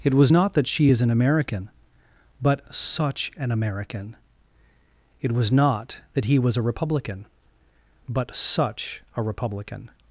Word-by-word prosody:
It 140 -2 +2
was 140 +2 +7
not 180 +5 +4
that 145 -5 +2
she 145 -3 +4
is 125 -3 +4
an 120 - +3
American, 120 -4 +1 0.7
but 140 -1 +2
such 150 -4 0
an 130 -3 -4
American! 110 -1 -5 1.1
It 130 - -2
was 115 -2 0
not 130 -4 +2 0.2
that 135 - -1
he 140 - +3
was 125 -3 +1
a 120 - 0
Republican, 120 - -4 0.8
but - - -4
such - - +1
a 120 - -3
Republican! 110 +2 -7
125 Hz, 140 wpm, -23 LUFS, 110-140 Hz, 1.1 s, was